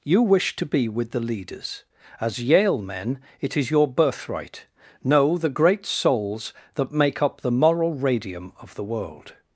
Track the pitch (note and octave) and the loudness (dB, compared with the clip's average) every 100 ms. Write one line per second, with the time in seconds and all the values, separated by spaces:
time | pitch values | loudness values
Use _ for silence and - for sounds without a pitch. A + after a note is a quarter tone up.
0 | C#3 F#3+ A3+ F#3+ - - D#3+ D3 A#2 A2 | 2 2 4 2 2 -4 -2 0 0 -2
1 | A2+ B2 A#2 A2 F2+ - - - _ _ | -2 -4 -4 -6 -8 -12 -12 -14 _ _
2 | - - A2+ A#2+ A#2+ E3+ G#3 C3 F#2+ F#2+ | -20 -6 -6 -4 4 4 4 0 -4 -6
3 | G2+ C3+ _ _ C#3+ D3+ B2+ D3+ D3 B2+ | -4 -6 _ _ -4 -4 0 2 2 2
4 | D3+ - - F2 D#2+ - - _ - _ | 0 0 -8 -8 -8 -16 -20 _ -20 _
5 | B2 D3 C#3+ E3+ D#3 B2+ E3 G#3 - - | 2 4 4 2 -2 2 2 2 -4 0
6 | D#3+ A#2+ G2+ A2 - - _ - C3+ D3+ | 2 2 -2 -6 -10 -16 _ -4 -2 0
7 | C#3+ - C#3+ - B2+ A#2+ D#3 E3+ E3+ D3 | 0 2 -2 0 -2 4 4 2 -2 0
8 | C3+ A#2+ G2 F2 F2 - - - G#2 A2+ | 0 0 -2 -10 -12 -16 -14 -10 -6 -4
9 | E2+ D2+ - - _ | -6 -10 -20 -20 _